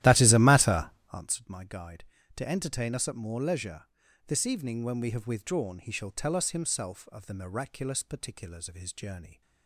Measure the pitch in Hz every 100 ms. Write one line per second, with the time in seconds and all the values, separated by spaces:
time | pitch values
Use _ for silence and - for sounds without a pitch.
0 | 127 123 120 113 123 143 - 85 - _
1 | _ 92 80 - - 92 92 95 85 85
2 | - _ _ - 127 185 160 - 117 123
3 | - 123 110 117 147 165 113 78 _ _
4 | _ _ - 147 240 247 131 117 117 123
5 | 120 117 120 113 - 180 101 90 - -
6 | 101 - 147 175 - 170 165 - 95 92
7 | - 107 - 95 92 104 135 - 135 139
8 | - 139 - - 87 85 85 85 90 -
9 | 101 92 78 - _ _